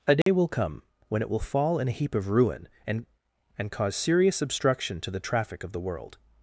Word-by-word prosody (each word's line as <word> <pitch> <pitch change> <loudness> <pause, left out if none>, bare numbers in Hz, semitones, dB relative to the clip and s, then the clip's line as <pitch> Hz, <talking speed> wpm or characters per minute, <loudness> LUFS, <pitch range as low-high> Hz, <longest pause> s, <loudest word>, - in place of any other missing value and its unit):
A 145 - +8
day 165 +6 +5
will 180 -2 +4
come, 105 - -3 0.3
when 110 0 0
it 115 - -3
will 110 +1 0
fall 145 +8 +1
in 130 -3 -1
a 120 - -2
heap 145 -4 -3
of 100 -2 -1
ruin 115 0 +3 0.2
and 110 +2 -3 0.5
and 105 - -4
cause 100 -1 -2
serious 180 +2 +4
obstruction 130 - 0
to - - -5
the 95 - -4
traffic 100 -5 -3
of 95 - -12
the 85 - -5
world. 90 -1 -8
115 Hz, 225 wpm, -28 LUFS, 100-145 Hz, 0.5 s, A